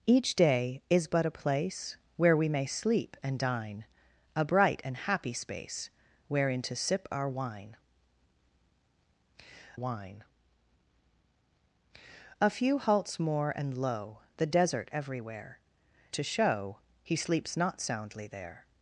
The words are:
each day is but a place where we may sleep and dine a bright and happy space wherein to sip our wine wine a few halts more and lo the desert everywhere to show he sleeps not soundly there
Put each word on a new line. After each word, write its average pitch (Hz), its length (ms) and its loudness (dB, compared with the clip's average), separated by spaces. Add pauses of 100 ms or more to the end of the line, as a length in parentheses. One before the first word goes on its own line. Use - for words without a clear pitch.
each 247 280 4
day 131 540 4
is 175 180 4
but 165 180 2
a 160 60 0
place - 640 -4 (200)
where 165 180 8
we 156 140 2
may 139 160 0
sleep 214 580 0
and 135 160 -2
dine 113 460 -2 (520)
a 156 80 2
bright 175 400 4
and 131 120 -4
happy 131 360 -2
space - 580 -10 (380)
wherein 139 340 0
to - 120 -6
sip - 360 -2
our 139 180 -2
wine 107 480 -8 (2000)
wine 107 500 -8 (2250)
a 208 100 6
few 269 280 2
halts 208 400 2
more 151 340 0
and 139 240 -4
lo 110 440 -4 (180)
the 160 80 2
desert 165 460 2
everywhere 123 680 -8 (520)
to - 120 -4
show 107 560 0 (240)
he 165 120 0
sleeps - 420 -2
not 175 240 -2
soundly 107 460 -6
there 90 380 -12 (160)